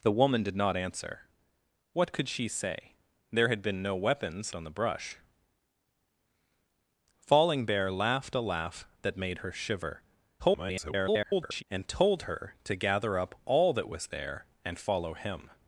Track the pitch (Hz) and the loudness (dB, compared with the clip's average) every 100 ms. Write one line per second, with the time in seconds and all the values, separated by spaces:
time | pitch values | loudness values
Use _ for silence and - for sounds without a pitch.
0 | 113 107 139 120 101 95 101 92 92 - | 4 6 6 6 2 2 2 2 -2 -6
1 | - - - _ _ _ _ _ _ 170 | -10 -12 -16 _ _ _ _ _ _ 0
2 | 175 - 135 - 113 - 98 - - _ | 0 0 -4 -2 -4 -2 -4 -4 -10 _
3 | _ _ _ 113 117 110 104 95 98 95 | _ _ _ 4 4 4 0 -2 -2 0
4 | 104 143 90 87 107 87 80 76 113 - | 2 0 -2 -6 -8 -8 -8 -4 -2 -2
5 | - - _ _ _ _ _ _ _ _ | -8 -14 _ _ _ _ _ _ _ _
6 | _ _ _ _ _ _ _ _ _ _ | _ _ _ _ _ _ _ _ _ _
7 | _ _ - 147 170 143 110 101 95 95 | _ _ 4 6 6 2 0 0 0 0
8 | 110 131 - 131 113 85 82 - - _ | 0 0 -2 -4 -2 -2 -4 -8 -20 _
9 | 98 95 92 87 95 - - 98 78 - | -4 -2 -6 -6 -8 -8 -4 -4 -4 -8
10 | _ _ _ _ 175 196 190 185 - - | _ _ _ _ 2 2 -2 -4 -2 0
11 | 95 107 104 190 - - - 95 - - | 2 2 2 -2 -2 -10 -6 -6 -6 2
12 | 190 190 - 80 - - - 92 101 101 | 2 2 -4 -8 -8 -12 -6 -2 2 2
13 | 110 95 92 - - 139 180 180 - 80 | 2 0 -2 -8 0 4 4 2 -4 -8
14 | - 76 71 69 - _ 90 87 - 95 | -8 -6 -6 -8 -14 _ -10 -6 -2 -2
15 | 82 78 104 85 - - | -2 -6 -8 -8 -12 -20